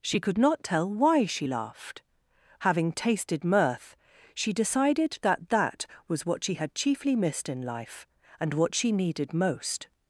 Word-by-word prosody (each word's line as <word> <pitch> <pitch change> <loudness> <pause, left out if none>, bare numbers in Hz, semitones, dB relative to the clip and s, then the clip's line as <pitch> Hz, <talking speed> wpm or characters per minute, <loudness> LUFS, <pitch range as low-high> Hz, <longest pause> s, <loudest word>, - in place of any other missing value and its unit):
She - - 0
could 200 0 -2
not 295 +5 +4
tell 165 0 0
why 280 +5 +4
she 160 -5 -3
laughed, 115 -5 -7 0.6
having 170 -3 +2
tasted 185 -7 -1
mirth, 195 +4 +2 0.4
she 220 - -1
decided 275 +8 +2
that 180 -4 +1
that 220 -3 +1 0.2
was 160 -4 -3
what 175 - -3
she 190 - -1
had 155 -2 -6
chiefly 280 -1 +1
missed 170 - -1
in 130 -3 -6
life 120 -2 -9 0.3
and 160 -2 -2
what 165 +3 +1
she 240 -2 +2
needed 170 -7 -2
most. 175 0 -1
185 Hz, 160 wpm, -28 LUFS, 160-230 Hz, 0.6 s, not